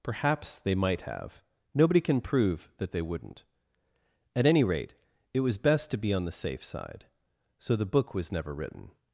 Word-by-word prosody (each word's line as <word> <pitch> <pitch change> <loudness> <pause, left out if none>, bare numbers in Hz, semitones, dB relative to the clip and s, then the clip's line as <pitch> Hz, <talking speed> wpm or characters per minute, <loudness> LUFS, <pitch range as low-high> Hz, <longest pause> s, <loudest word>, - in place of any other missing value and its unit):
Perhaps 145 +6 -1
they 95 -1 0
might 95 -2 +1
have; - - -10 0.3
nobody 165 +5 +6
can 150 -6 +2
prove 110 - 0
that - - -5
they 85 - -2
wouldn't. 85 0 -8 0.9
At 125 - +3
any 150 -1 +8
rate, 90 -9 -2 0.4
it 130 - +2
was 125 -5 +1
best 150 +6 +3
to 130 - -1
be 105 -1 -1
on 90 -2 -1
the 85 - -5
safe 65 - -5
side, - - -9 0.5
so 120 - 0
the 110 -1 -1
book 135 +8 +1
was 90 -5 -4
never 80 -4 -5
written. 75 +2 -10
110 Hz, 185 wpm, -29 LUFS, 90-145 Hz, 0.9 s, any